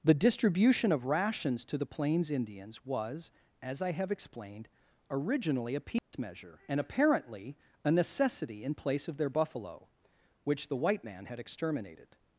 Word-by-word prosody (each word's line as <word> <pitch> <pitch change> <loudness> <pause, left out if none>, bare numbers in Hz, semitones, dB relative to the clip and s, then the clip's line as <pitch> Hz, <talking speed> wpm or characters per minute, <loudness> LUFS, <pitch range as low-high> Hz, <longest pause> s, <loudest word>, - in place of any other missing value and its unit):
The 160 0 +8
distribution 225 - +5
of 135 -6 +1
rations 150 - +1
to 145 - -3
the 145 - -2
Plains 155 +3 0
Indians 110 -5 -5
was, 130 +4 -5 0.3
as 130 +6 -4
I 180 - 0
have 190 +4 -3
explained, 110 - -7 0.4
originally 140 - 0
a 145 - -2
peace 235 - -5
measure, 90 - -9
and 140 0 0
apparently 145 - +1 0.3
a 150 - +5
necessity 170 - +2
in 145 - -1
place 145 -1 -2
of 160 -4 -6
their 150 -2 +1
buffalo 155 -5 -3 0.5
which 145 0 -1
the 140 - -1
white 175 +10 +1
man 100 -3 -12
had 120 -1 -10
exterminated. 120 - -5
145 Hz, 155 wpm, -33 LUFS, 120-170 Hz, 0.5 s, The